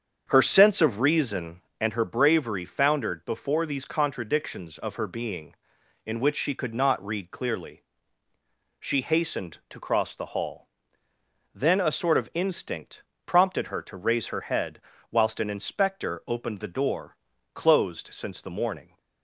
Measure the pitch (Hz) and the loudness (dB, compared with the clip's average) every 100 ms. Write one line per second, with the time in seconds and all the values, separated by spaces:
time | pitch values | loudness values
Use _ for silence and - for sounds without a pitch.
0 | _ _ _ 135 - - 214 190 151 101 | _ _ _ 4 6 8 8 8 2 4
1 | 139 165 123 98 85 85 _ _ 110 117 | 2 2 0 -4 -6 -12 _ _ -2 0
2 | 101 117 143 160 120 98 87 - 143 151 | 0 4 4 4 0 -6 -6 0 2 2
3 | 110 85 - 113 - 156 160 139 - - | -2 -6 -6 -6 -2 -2 -2 -6 -6 -2
4 | 147 127 107 151 - 107 82 - 110 110 | -2 -2 -2 -2 -2 -10 -10 -8 -8 -6
5 | 104 117 117 87 78 _ _ _ _ _ | -6 -4 -6 -6 -10 _ _ _ _ _
6 | - 113 135 143 - 131 123 117 135 123 | -8 -2 -2 0 -6 -4 -6 0 0 0
7 | 101 107 90 - 127 104 80 76 _ _ | -4 -8 -8 -6 -4 -4 -6 -14 _ _
8 | _ _ _ _ _ _ _ _ - 139 | _ _ _ _ _ _ _ _ -4 -4
9 | 127 165 165 117 90 - _ - - 113 | 2 0 0 -4 -8 -12 _ -16 0 0
10 | 95 - 87 101 80 69 _ _ _ _ | 0 -6 -6 -4 -4 -8 _ _ _ _
11 | _ _ _ _ _ 101 147 190 175 - | _ _ _ _ _ 0 2 4 2 0
12 | 175 147 110 170 190 175 - 85 - - | 2 2 2 -2 -2 -4 -6 -8 -8 -20
13 | _ _ - 175 185 - 110 92 - 92 | _ _ 2 4 4 0 -4 -6 -8 -4
14 | 104 117 - 101 - 123 82 73 - - | 0 0 -2 -8 -2 -2 -2 -8 -20 -20
15 | _ 113 110 - 104 104 - - 190 - | _ 2 2 2 -2 -2 -6 0 0 0
16 | 95 85 - 120 123 104 104 107 139 87 | -6 -6 -4 -4 -4 -6 -6 -2 0 -2
17 | 78 _ _ _ _ - 160 147 98 82 | -8 _ _ _ _ 0 6 6 4 -4
18 | - - 107 90 95 92 117 92 78 _ | -12 -8 -8 -8 -8 -4 -4 -4 -14 _
19 | _ _ | _ _